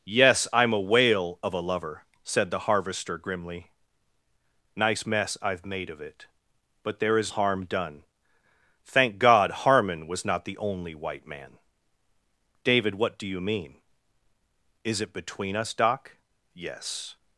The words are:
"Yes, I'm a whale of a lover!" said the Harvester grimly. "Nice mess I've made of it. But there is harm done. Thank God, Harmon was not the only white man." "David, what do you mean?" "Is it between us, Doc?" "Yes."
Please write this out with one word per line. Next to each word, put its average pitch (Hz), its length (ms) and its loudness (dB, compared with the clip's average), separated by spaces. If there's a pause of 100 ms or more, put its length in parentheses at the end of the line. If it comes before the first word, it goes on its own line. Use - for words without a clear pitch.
"Yes, 120 480 4
I'm 117 220 4
a 107 60 0
whale 98 640 2
of 95 100 -4
a 90 60 -4
lover!" 87 460 -6 (180)
said 101 260 -2
the 95 100 -4
Harvester 92 580 -2
grimly. 87 540 -10 (1040)
"Nice 107 300 0
mess 107 360 -2
I've 95 240 -6
made 95 240 -10
of 76 120 -16
it. - 260 -18 (560)
But 107 160 -8
there 110 180 2
is 104 140 -2
harm 98 400 0
done. 82 380 -6 (800)
Thank 120 340 2
God, 107 320 8
Harmon 95 560 2
was 90 180 -8
not 90 200 -2
the 98 120 -10
only 90 380 -6
white 73 320 -10
man." 69 320 -16 (1040)
"David, 113 320 2
what 101 240 -2
do 104 80 -10
you 95 140 -6
mean?" 92 400 -6 (1000)
"Is 110 180 -2
it 104 120 -6
between 98 420 -6
us, 113 200 -4
Doc?" 117 420 0 (380)
"Yes." - 640 -12 (200)